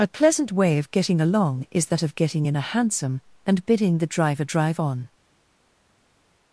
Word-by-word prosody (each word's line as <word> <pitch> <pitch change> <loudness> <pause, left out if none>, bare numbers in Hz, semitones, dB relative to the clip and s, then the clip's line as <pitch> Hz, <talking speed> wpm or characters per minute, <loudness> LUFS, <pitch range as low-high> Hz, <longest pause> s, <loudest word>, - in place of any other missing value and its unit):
A 210 - +4
pleasant 305 -3 +2
way 185 -6 +3
of 145 - -5
getting 185 -5 +1
along 155 -7 +1
is 175 -4 +1
that 170 -2 0
of 160 -2 -3
getting 155 -2 0
in 145 0 -1
a 145 - -1
Hansom, 170 - -1 0.3
and 195 -2 +1
bidding 215 -7 +3
the 170 - -1
driver 155 -2 -1
drive 160 +2 -1
on. 130 -7 -4
165 Hz, 175 wpm, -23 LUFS, 150-195 Hz, 0.3 s, A